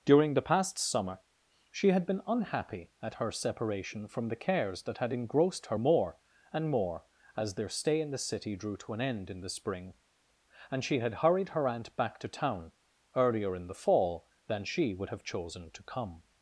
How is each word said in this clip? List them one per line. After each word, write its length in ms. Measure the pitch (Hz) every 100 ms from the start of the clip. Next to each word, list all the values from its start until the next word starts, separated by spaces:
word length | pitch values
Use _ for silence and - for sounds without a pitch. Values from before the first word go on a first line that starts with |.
During 300 | - 143 151
the 80 | 135
past 380 | - 175 185 -
summer 420 | - 120 92 95 _ _ _ _ _
she 180 | - 196
had 180 | 185 175
been 160 | 190 -
unhappy 680 | 240 196 127 - 98 82 _
at 140 | 110 -
her 140 | 113
separation 800 | - 120 104 110 98 90 104 104
from 220 | - 117
the 120 | 117
cares 420 | - 185 104 90
that 120 | - 107
had 160 | 120
engrossed 540 | 120 117 139 180 - -
her 120 | 107
more 420 | 131 160 90 - _ _ _
and 160 | 156 156
more 360 | 135 90 82 - _ - -
as 200 | 110 98
their 140 | 101
stay 300 | - - 156
in 120 | 151
the 60 | 135
city 380 | - 110 110 98
drew 220 | 107 98
to 160 | -
an 80 | 110
end 280 | 131 110 95
in 120 | 92
the 80 | 90
spring, 460 | - - 92 92 - _ _ _ _ _ - -
and 140 | 135
she 160 | - 143
had 260 | 117 107 160
hurried 240 | 185 190
her 180 | 156 135
aunt 280 | 117 113 -
back 240 | 113 -
to 80 | 113
town 460 | - 143 98 82 _ _ _ _ 131
earlier 400 | 127 110 98 90
in 100 | 87
the 80 |
fall 540 | 95 - 165 90 85 _ _ -
than 180 | 104
she 300 | 98 - 139
would 160 | 95 95
have 140 | 107
chosen 480 | - 104 85 87 82
to 100 | -
come. 400 | - 131 107 82 _ _